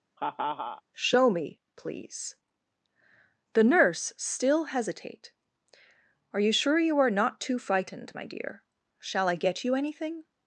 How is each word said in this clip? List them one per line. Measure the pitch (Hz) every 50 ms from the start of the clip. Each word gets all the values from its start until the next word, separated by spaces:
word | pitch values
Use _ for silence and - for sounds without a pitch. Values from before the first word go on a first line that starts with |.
| _ _ _ _ 170 147 143 - 131 147 151 151 123 120 107 - _ _ _
"Show | - - - - 247 262 247
me, | 185 170 147 - - _ _ _ _
please." | - - 160 - - - - - - - - - _ _ _ _ _ _ _ _ _ _ _ _ _ _ _ _ _ _ _ _ _ _ _ _
The | 226 220
nurse | 233 330 359 285 185 165 - - - -
still | - - - - - 254 262 294 330 320
hesitate. | 277 262 254 220 - 165 - - - - _ - - _ _ _ _ _ _ _ _ - _ _ _ _ _ _ _ _ _ _ _ -
"Are | 202
you | 208 220
sure | 208 - - 277 302
you | 330 330 320 302
are | 285 269 247
not | 202 196 220 254 - _
too | - - 254
frightened, | 247 - - 190 190 190 - - - - - -
my | - -
dear? | - - - - - 208 208 _ _ _ _ _ _ _ _
Shall | - - - 190 190 180
I | 175
get | 170 - 185 180 - -
you | 247 254
anything?" | 262 285 302 302 _ 320 311 330 320 320 _ _ _ _